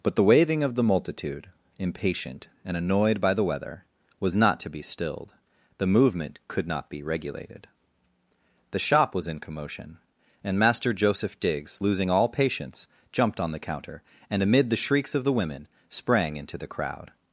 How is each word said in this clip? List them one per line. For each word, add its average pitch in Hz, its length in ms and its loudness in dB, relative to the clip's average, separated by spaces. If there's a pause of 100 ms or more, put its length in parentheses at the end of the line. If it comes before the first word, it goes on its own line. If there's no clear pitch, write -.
But 101 120 0
the 110 80 6
waving 151 400 6
of 127 120 -2
the 120 80 2
multitude, 85 680 -2 (260)
impatient, 90 720 -4 (180)
and 90 100 -4
annoyed 98 460 2
by 95 140 4
the 104 80 2
weather, 80 420 -4 (340)
was 90 160 0
not 107 260 4
to - 80 -10
be 76 120 -10
stilled; - 540 -8 (420)
the 95 80 0
movement 92 640 2
could - 180 -4
not 78 240 -6
be 73 140 -10
regulated; 76 640 -8 (1040)
the 98 80 -2
shop 151 340 2
was 90 140 -4
in 80 120 -6
commotion; 76 600 -12 (440)
and 98 140 0
Master 117 340 2
Joseph 104 480 0
Diggs, 76 420 -2
losing 98 280 0
all 98 200 2
patience, - 580 -4 (240)
jumped 110 300 0
on 82 100 -2
the 78 80 -8
counter, 73 420 -10 (300)
and 101 100 0
amid 120 280 4
the - 80 2
shrieks - 380 -2
of 131 100 -2
the 139 80 2
women, 78 340 -2 (220)
sprang 87 480 0
into 71 200 -10
the 73 120 -10
crowd. 73 420 -8 (220)